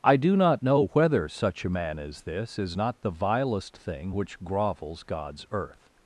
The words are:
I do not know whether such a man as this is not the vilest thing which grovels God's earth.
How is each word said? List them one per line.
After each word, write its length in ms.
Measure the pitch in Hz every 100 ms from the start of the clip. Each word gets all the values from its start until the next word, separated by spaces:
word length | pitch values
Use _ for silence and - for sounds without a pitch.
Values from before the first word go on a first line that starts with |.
I 140 | - 139
do 180 | 160
not 280 | 196 180 131
know 240 | 127 139 101
whether 360 | 143 165 127 76
such 340 | - 104 -
a 60 | 92
man 300 | 90 82 76
as 220 | 73 71
this 360 | - 85 117 -
is 180 | 95
not 280 | 90 113 -
the 100 | 107
vilest 680 | 82 98 117 135 101 - -
thing 380 | - 73 90
which 260 | 98 98 -
grovels 640 | 87 98 104 90 76 82
God's 440 | - 80 73 73 -
earth. 380 | 104 73 - _ _